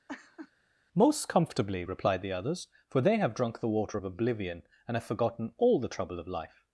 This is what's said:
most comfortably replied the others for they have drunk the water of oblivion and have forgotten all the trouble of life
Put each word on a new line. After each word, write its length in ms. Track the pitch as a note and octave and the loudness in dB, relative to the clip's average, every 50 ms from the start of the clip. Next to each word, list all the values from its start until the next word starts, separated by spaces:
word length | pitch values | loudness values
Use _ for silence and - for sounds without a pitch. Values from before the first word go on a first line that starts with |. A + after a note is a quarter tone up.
| _ - C#4 - - _ _ - D4 _ _ _ _ _ _ _ _ _ _ | _ -14 -14 -14 -14 _ _ -20 -20 _ _ _ _ _ _ _ _ _ _
most 340 | E3+ A3+ D4+ D4 - - - | 6 6 6 6 2 -4 2
comfortably 560 | - F#3 E3 - - - A2 G2 F#2+ F2+ | 2 2 2 4 0 -2 -2 -2 -2 -4
replied 400 | F2 F2 F2+ - - G#2+ F#2+ F#2 | -4 -6 -8 0 2 2 2 2
the 100 | G2 G2 | -2 -4
others 340 | F#2 F2+ F#2+ C3 F3 - - _ _ _ _ _ | -4 -4 -4 -4 -6 -6 -8 _ _ _ _ _
for 120 | - C#3 | 0 2
they 140 | B2+ F#3 A3+ A3 | 4 4 4 4
have 160 | F#3+ C3+ G#2 | 2 -2 0
drunk 260 | - B2 A#2 A2 - | -2 -4 -4 -2 -4
the 80 | - A2+ | -2 0
water 300 | G#2+ G#2+ G#2 - - | 0 0 0 -2 -4
of 100 | G#2 F#2 | -6 -6
oblivion 580 | F#2+ F#2 F2+ A2+ B2 A#2+ G#2 G2 F2 E2+ F2 _ _ _ _ _ | -6 -4 0 0 0 0 -2 -4 -6 -6 -8 _ _ _ _ _
and 80 | - A#2+ | -6 -6
have 80 | A#2 | -6
forgotten 520 | - - A#2 F#2+ A#2 A2 - - A2+ A2 _ | -4 -4 -2 0 0 0 0 -4 -8 -8 _
all 220 | - A#3+ B3 A#3 D3 | 2 4 4 4 4
the 100 | A2+ G2 | 2 -4
trouble 300 | - - F#2+ E2 F2+ E2+ | -4 -6 -6 -6 -6 -8
of 80 | E2 | -6
life 360 | F2 F2+ E2 D#2+ - _ _ _ _ | -6 -6 -6 -8 -10 _ _ _ _